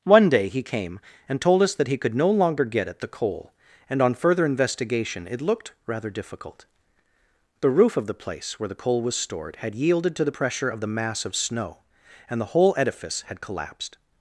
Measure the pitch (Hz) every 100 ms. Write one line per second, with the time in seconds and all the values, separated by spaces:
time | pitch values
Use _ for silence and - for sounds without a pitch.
0 | - 214 196 127 98 131 120 117 90 92
1 | - - - 135 175 185 196 - 127 135
2 | 117 113 170 208 175 147 123 110 90 90
3 | - - 110 82 - _ _ _ _ 135
4 | 127 120 170 175 160 131 127 - 113 120
5 | 110 95 87 120 156 233 - _ - 113
6 | 107 101 - - - - _ _ _ _
7 | _ _ _ _ _ _ 139 139 226 -
8 | 104 101 - 76 - - 104 95 127 120
9 | 120 - - 90 78 - 113 107 156 170
10 | 175 156 147 - 131 - 127 110 107 110
11 | 113 110 104 - - 117 95 - _ _
12 | _ - - 117 107 165 190 - 127 -
13 | 82 - - 98 - 90 73 - - -
14 | _ _